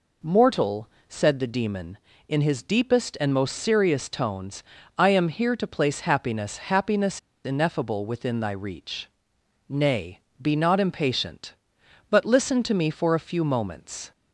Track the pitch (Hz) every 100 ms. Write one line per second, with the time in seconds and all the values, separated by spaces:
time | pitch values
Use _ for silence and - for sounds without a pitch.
0 | _ _ 156 196 254 - 104 104 110 _
1 | _ - 160 139 127 120 113 95 85 101
2 | _ _ - 151 147 131 - 220 247 247
3 | - - 143 135 135 - - 220 190 139
4 | - - 117 95 95 - _ - - -
5 | 185 190 170 151 240 240 208 - 147 -
6 | - 143 123 110 104 - - 190 196 208
7 | 196 - _ _ 131 135 170 - 117 104
8 | 104 120 127 117 110 98 101 87 - -
9 | - _ _ _ _ _ _ 139 147 117
10 | 85 98 _ _ 147 151 165 190 190 -
11 | 143 120 87 - - _ _ _ _ -
12 | _ 208 - 254 - 254 226 196 156 -
13 | 170 160 - 170 156 127 101 80 - -
14 | - _ _